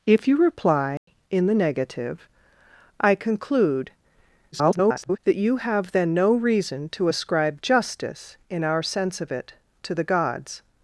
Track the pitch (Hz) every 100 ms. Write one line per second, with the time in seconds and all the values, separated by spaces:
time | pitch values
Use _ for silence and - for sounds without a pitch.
0 | - 214 - 285 339 - 185 147 139 139
1 | _ _ _ 185 185 220 165 131 131 -
2 | 120 156 - _ _ _ _ - _ _
3 | 208 196 226 214 - 277 180 135 131 _
4 | _ _ _ _ _ - 156 180 202 -
5 | - 196 - 190 208 254 226 208 185 190
6 | 170 170 196 240 233 220 180 135 151 -
7 | 175 156 - 165 151 147 - 254 - -
8 | 117 - - - _ 175 156 160 160 202
9 | 190 - 160 127 - _ _ _ - 170
10 | 160 185 151 131 135 - _ _